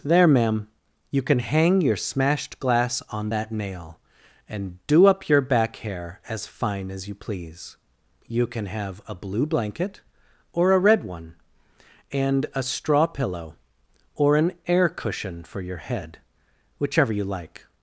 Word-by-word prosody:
There, 175 +5 +6
ma'am, 115 -8 +4 0.4
you 140 - +1
can 140 +1 +3
hang 160 +9 +3
your 145 - +3
smashed 140 +2 -1
glass 120 -1 +1
on 105 0 -4
that 110 0 -3
nail 95 -7 -7 0.5
and 100 -4 -7
do 170 +6 +8
up 195 0 +4
your 145 -2 +6
back 120 -4 +1
hair 90 -3 -8
as 110 -2 -5
fine 100 -4 -4
as 95 +1 -8
you 100 - -7
please. 90 -5 -9 0.5
You 120 +1 0
can 115 -4 -6
have 100 -1 -6
a - - -8
blue 100 +8 -2
blanket 160 - -3 0.5
or 175 +2 +3
a 190 - +6
red 210 +3 +6
one, 85 -2 -11 0.8
and 135 0 +1
a 135 - -1
straw 145 +4 +2
pillow 90 - -5 0.6
or 145 0 +4
an 165 +4 +2
air 175 +1 +5
cushion 95 - -6
for 95 - -10
your 90 -2 -7
head, 80 -2 -7 0.6
whichever - - +2
you 105 -2 -2
like. 95 -4 -8
115 Hz, 155 wpm, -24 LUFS, 95-145 Hz, 0.8 s, do